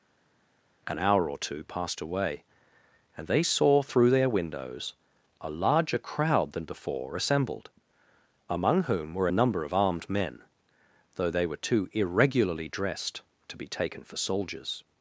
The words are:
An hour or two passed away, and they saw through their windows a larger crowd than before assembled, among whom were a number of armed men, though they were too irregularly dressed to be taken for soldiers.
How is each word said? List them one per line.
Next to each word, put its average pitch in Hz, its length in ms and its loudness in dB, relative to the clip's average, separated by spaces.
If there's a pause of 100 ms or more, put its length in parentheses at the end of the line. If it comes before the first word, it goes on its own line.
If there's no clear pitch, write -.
(840)
An 76 120 -6
hour 92 320 4
or 71 80 -6
two 76 260 -8
passed - 380 -6
away, 82 420 -4 (720)
and 80 100 -10
they 127 160 2
saw 143 400 4
through 123 280 6
their 131 180 4
windows 73 640 -4 (460)
a 80 100 -6
larger 120 480 0
crowd 131 540 0
than 82 140 -6
before 69 500 -6
assembled, 110 540 -2 (800)
among 101 340 2
whom 82 300 -2
were 92 140 2
a 90 120 2
number 107 260 2
of 73 100 -6
armed 92 360 0
men, 90 300 -2 (760)
though 90 140 0
they 87 160 0
were 78 140 -6
too 104 320 0
irregularly 95 760 2
dressed - 540 -6 (260)
to - 80 -14
be - 120 -12
taken - 340 -4
for - 140 -14
soldiers. 87 680 -4 (200)